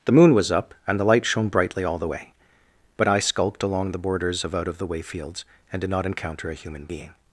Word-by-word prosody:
"The - - +1
moon 160 +4 +10
was 100 -9 +3
up, - - -1
and 100 +1 0
the 100 - 0
light 115 +2 +5
shone 110 -1 +1
brightly 95 0 0
all 85 -1 -3
the - - -4
way, - - -8 0.6
but 110 -2 +3
I 100 0 +4
skulked 100 0 0
along 95 -1 -2
the 95 0 -9
borders 90 -1 -2
of - - -6
out 85 0 -3
of 85 - -8
the 95 - -5
way 80 -2 -6
fields, - - -10 0.3
and 95 - -5
did 95 0 -4
not 95 0 -2
encounter 80 -4 -6
a 80 - -6
human 75 -3 -14
being. 80 -1 -13
95 Hz, 255 wpm, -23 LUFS, 85-100 Hz, 0.6 s, moon